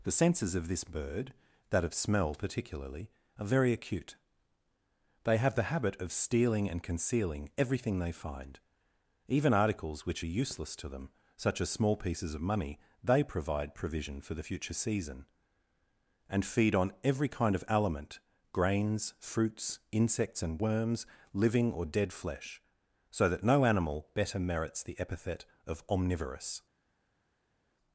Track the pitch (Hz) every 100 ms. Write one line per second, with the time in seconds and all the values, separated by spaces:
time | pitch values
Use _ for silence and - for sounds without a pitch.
0 | - - 170 170 98 92 82 92 - 80
1 | 71 85 131 - _ _ _ 98 82 -
2 | - 104 80 76 98 - - 71 67 71
3 | 104 _ _ - 101 131 127 113 - 90
4 | - - _ _ _ _ _ _ _ _
5 | _ _ - 113 131 - 98 160 107 -
6 | 92 - - 120 120 107 98 85 - 85
7 | - 120 92 73 73 - 127 131 120 95
8 | 85 82 78 67 67 67 _ _ _ _
9 | _ _ - 143 143 101 107 101 80 76
10 | - 82 82 90 139 - 78 - 71 67
11 | 67 _ _ - 107 - 87 - 107 107
12 | 95 82 82 76 87 107 71 73 _ _
13 | - 135 143 90 73 73 73 - 85 78
14 | 71 71 - 78 - 90 - 82 117 104
15 | 78 65 - _ _ _ _ _ _ _
16 | _ _ _ 98 - - 110 98 95 -
17 | 135 135 147 - 113 92 - 107 104 73
18 | 73 - _ _ _ - 90 101 104 107
19 | - _ - - 110 - - - _ 107
20 | 113 - 110 - 85 80 110 110 113 117
21 | - - - 98 113 120 117 82 80 104
22 | 98 - 85 71 - - _ _ _ _
23 | _ - 95 87 107 139 123 104 80 76
24 | - - 98 101 90 82 80 - - 90
25 | 90 90 - 82 - _ - 80 - 95
26 | 90 87 71 65 - - _ _ _ _
27 | _ _ _ _ _ _ _ _ _